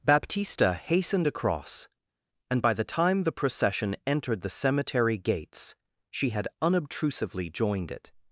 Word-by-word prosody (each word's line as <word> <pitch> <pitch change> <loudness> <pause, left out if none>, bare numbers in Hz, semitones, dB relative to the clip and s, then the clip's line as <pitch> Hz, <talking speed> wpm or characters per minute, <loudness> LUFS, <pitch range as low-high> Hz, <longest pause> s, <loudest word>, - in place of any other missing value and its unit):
Baptista 150 - +3
hastened 175 - +2
across, 150 - -1 0.6
and 125 -1 0
by 120 -1 +5
the 110 0 -2
time 185 - +1
the 160 - +1
procession 105 -7 +1
entered 130 -8 -1
the 100 - -5
cemetery 125 -1 +2
gates 90 - -2 0.4
she 135 - -1
had 105 -2 -3
unobtrusively 145 - -1
joined 100 -3 -2
it. - - -12
130 Hz, 130 wpm, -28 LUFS, 105-155 Hz, 0.6 s, by